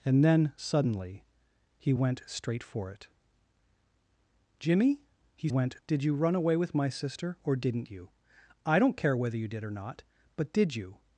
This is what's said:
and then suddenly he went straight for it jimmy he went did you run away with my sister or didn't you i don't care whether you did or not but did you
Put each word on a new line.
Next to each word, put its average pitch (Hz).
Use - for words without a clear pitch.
and 135
then 160
suddenly 104
he -
went 127
straight -
for 95
it -
jimmy 208
he 156
went 127
did 143
you 151
run 165
away 165
with 170
my 139
sister 170
or 139
didn't 120
you 90
i 160
don't 254
care 135
whether 120
you 110
did 107
or 107
not 101
but 156
did 175
you 98